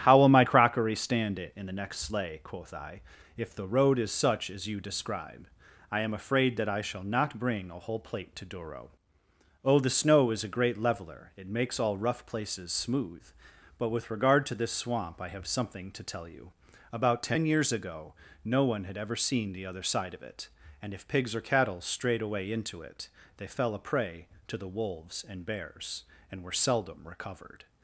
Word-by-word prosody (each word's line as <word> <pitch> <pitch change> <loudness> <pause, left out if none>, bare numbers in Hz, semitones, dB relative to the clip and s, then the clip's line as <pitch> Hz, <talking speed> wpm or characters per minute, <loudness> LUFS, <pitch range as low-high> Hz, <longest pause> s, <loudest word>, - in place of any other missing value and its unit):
"How 130 +1 +11
will 140 0 +10
my 130 -2 +10
crockery 120 -3 +6
stand 110 -7 0
it 85 -4 -9
in 100 -1 -10
the 95 - -8
next 100 0 -7
sleigh?" 95 -7 -4
quoth - - -13
I. - - -12 0.3
"If - - -7
the 100 -3 -8
road 135 +4 +5
is 110 -4 -1
such - - +2
as 95 0 -8
you 105 -2 -5
describe, 100 0 -6 0.4
I 105 - +1
am 110 0 -1
afraid 130 +4 +2
that 110 -2 -1
I 100 +1 -1
shall 105 -2 -6
not 130 +9 0
bring 110 -7 -3
a 90 +1 -13
whole 110 +5 -6
plate - - -9
to - - -11
Douro." - - -12 0.7
"Oh, 135 +2 +6
the 130 -2 +2
snow 145 -1 +6
is 110 -2 -1
a 110 -1 -8
great 120 -2 +2
leveller 110 -7 -3
it 95 -1 -15
makes 120 +6 -2
all 105 -5 0
rough 120 +3 -2
places 100 -6 -6
smooth. 120 - -2 0.5
But 115 - -1
with 115 0 -4
regard 135 +6 +5
to - - -4
this 115 -1 -3
swamp, 110 -9 -3
I 90 - -7
have 95 0 -12
something 95 -6 -4
to - - -12
tell 85 - -8
you. 85 - -19 0.4
About 120 +1 +2
ten 160 - +1
years 155 -2 +3
ago, 80 -9 -6 0.3
no 130 +5 +2
one 110 -7 -1
had 100 - -11
ever 105 +2 -5
seen 110 -5 +1
the 95 +1 -10
other 95 0 -10
side - - -1
of - - -14
it; - - -12 0.3
and 105 -1 -9
if 95 - -15
pigs 125 -6 0
or 115 - -4
cattle 130 -10 +2
strayed 115 +3 -1
away 105 -2 -4
into 110 -1 -5
it, - - -13 0.3
they - - -11
fell - - -2
a - - -7
prey 85 +1 -3 0.2
to - - -5
the 95 -1 -10
wolves 95 -5 -6
and 95 -3 -12
bears, 105 +1 -7 0.3
and 95 -1 -10
were 90 +1 -10
seldom - - +1
recovered. - - -14
110 Hz, 205 wpm, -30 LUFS, 95-125 Hz, 0.7 s, How